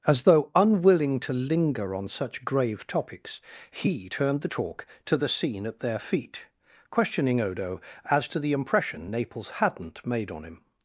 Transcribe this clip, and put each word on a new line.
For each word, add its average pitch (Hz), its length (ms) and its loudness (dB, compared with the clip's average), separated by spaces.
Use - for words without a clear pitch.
As 143 160 4
though 156 320 8
unwilling 175 640 6
to 135 120 -4
linger 127 600 0
on 98 160 -4
such - 340 -8
grave 123 440 0
topics, - 520 -6
he 117 400 -4
turned 143 340 -2
the - 60 -6
talk - 400 -6
to 151 120 2
the 135 100 0
scene 107 380 -4
at 110 140 -8
their 113 180 -2
feet, - 480 -4
questioning 131 500 2
Odo 92 400 -4
as 143 160 2
to 160 120 -4
the 147 120 -2
impression 131 600 -2
Naples 113 420 -6
hadn't - 540 -4
made 117 240 -2
on 78 140 -10
him. 82 220 -16